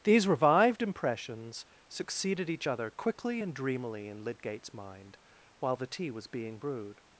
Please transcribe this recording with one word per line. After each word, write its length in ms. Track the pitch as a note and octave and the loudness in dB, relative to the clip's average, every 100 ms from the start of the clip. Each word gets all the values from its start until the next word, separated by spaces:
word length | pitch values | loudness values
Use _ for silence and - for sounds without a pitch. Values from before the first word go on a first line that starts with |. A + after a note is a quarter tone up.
These 240 | G#3 A3+ G3 | 8 6 6
revived 540 | D3 D3+ E3 A#3 A3+ | 6 8 8 6 4
impressions 840 | G#3+ - C#3 A2+ - A2+ A2+ A2+ - - _ | -4 0 -2 -2 -6 -10 -10 -12 -16 -20 _
succeeded 640 | - - - F#3+ F#3+ E3+ | -8 -6 -4 -2 -2 -4
each 180 | D#3+ D3 | -2 -2
other 240 | A#2 A2+ | -2 -4
quickly 520 | - A#3 - A#3+ A#3 | -2 -2 -2 -4 -2
and 120 | G3+ | -4
dreamily 560 | C3+ C3+ B2+ B2 G#2+ G#2 | -2 -2 -2 -4 -6 -8
in 160 | G#2 | -6
Lydgate's 480 | A2 A#2 A#2 G#2+ - | -6 -6 -8 -8 -10
mind 460 | A2 G2 F#2+ G2 - _ - - _ | -14 -14 -16 -18 -20 _ -20 -20 _
while 180 | C3+ B2+ | -2 -2
the 120 | B2+ | -4
tea 240 | - E3+ | -6 -6
was 160 | A2+ - | -6 -8
being 320 | B2 A2+ A2 | -6 -6 -6
brewed. 420 | C#3+ B2+ G2+ G#2 _ | -6 -6 -8 -14 _